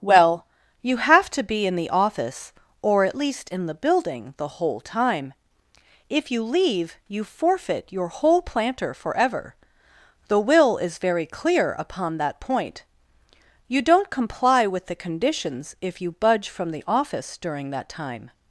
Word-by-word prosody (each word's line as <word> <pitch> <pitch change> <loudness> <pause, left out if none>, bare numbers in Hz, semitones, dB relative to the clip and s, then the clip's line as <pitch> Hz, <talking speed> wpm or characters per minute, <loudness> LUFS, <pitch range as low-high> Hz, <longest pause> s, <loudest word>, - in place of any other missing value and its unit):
"'Well, 170 -4 +7 0.3
you 255 +1 0
have 330 +9 +7
to 270 - -2
be 215 -4 -1
in 185 - -1
the 165 -2 -3
office, 185 - -1 0.3
or 200 -2 +4
at 190 - -2
least 280 -2 -4
in 180 -1 -5
the 155 - -7
building, 215 - -1
the 150 -1 -8
whole 170 -2 -2
time. 225 - -1 0.8
If 300 -2 -1
you 230 -2 -1
leave, 225 - 0
you 210 +1 -5
forfeit 345 - -2
your 185 -2 -3
whole 315 - +3
planter 250 -5 -3
forever. - - -1 0.7
The 205 0 +4
will 280 +1 +6
is 175 -2 -5
very 175 -3 -1
clear 330 - +1
upon 170 -3 -6
that 145 -2 -3
point. 260 -1 -4 0.8
You 265 +2 +1
don't 350 +6 +5
comply 255 0 +3
with 185 -2 -4
the 175 - -6
conditions 165 - -4
if 185 0 -7
you 175 -1 -4
budge 220 +3 +2
from 175 -3 -6
the 150 -2 -9
office 265 +7 -2
during 145 -6 -7
that 135 -2 -7
time. 130 - -10
200 Hz, 160 wpm, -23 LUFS, 170-260 Hz, 0.8 s, Well